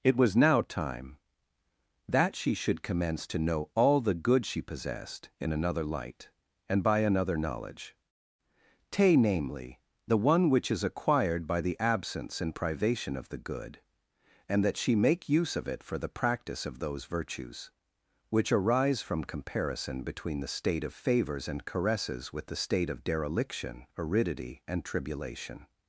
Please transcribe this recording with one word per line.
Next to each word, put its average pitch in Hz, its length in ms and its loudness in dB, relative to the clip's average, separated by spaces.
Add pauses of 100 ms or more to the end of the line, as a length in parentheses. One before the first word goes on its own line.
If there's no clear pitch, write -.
It 127 140 4
was 117 180 6
now 135 280 6
time 67 540 -6 (880)
that 135 280 2
She 123 200 0
should - 260 0
commence 85 460 -2
to - 120 -4
know 80 360 0
all 139 260 4
the 107 140 2
good 120 320 2
She - 140 -4
possessed 64 680 -8 (100)
in 80 140 -2
another 80 300 0
light 69 460 -8 (380)
and 98 160 2
by 107 160 4
another 95 380 2
knowledge; 60 580 -6 (960)
te 190 260 6
namely, 73 640 2 (280)
the 113 100 4
one 156 320 4
which 131 220 4
is 98 120 0
acquired 90 600 0
by 87 160 0
the 87 160 -2
absence 107 640 -4
and 82 160 -2
privation 80 600 -2
of 64 100 -10
the 69 100 -8
good, 58 440 -10 (680)
and 104 160 2
that 98 140 2
She 120 180 2
make 131 320 4
use 160 300 2
of 71 100 -4
it 64 160 -6
for 82 140 -6
the 76 100 -4
practice - 580 -4
of 65 140 -8
those 71 240 -4
virtues, 67 680 -8 (600)
which 110 220 2
arise 123 500 2
from 80 220 -2
comparison 71 800 -4
between - 360 -4
the 67 80 -6
state 82 360 -2
of 71 100 -6
favors 73 540 -2
and 73 180 -6
caresses 90 680 -4
with 76 140 -8
the - 100 -8
state 87 340 0
of 65 140 -8
dereliction, 78 840 -4 (120)
aridity 80 680 -2
and 87 200 -4
tribulation. 69 800 -8 (240)